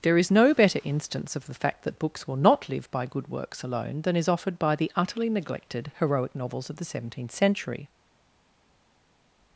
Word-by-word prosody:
There 170 0 +5
is 175 +2 +4
no 240 +9 +8
better 210 -10 +6
instance 145 +1 -4
of - - -7
the - - -10
fact - - -3
that - - -6
books 155 0 -5
will 135 - -5
not 275 - +6
live 135 - -6
by 130 -2 -3
good 135 +2 -7
works - - -8
alone 125 +4 -5
than 180 0 +1
is 170 0 +1
offered 175 +1 0
by 155 -2 +2
the 160 - -1
utterly 230 +6 0
neglected 150 - -5
heroic 140 -5 0
novels 130 0 -6
of 150 - -9
the 175 - -7
seventeenth 120 -4 -9
century. 200 -7 0
155 Hz, 190 wpm, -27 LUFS, 135-180 Hz, -, no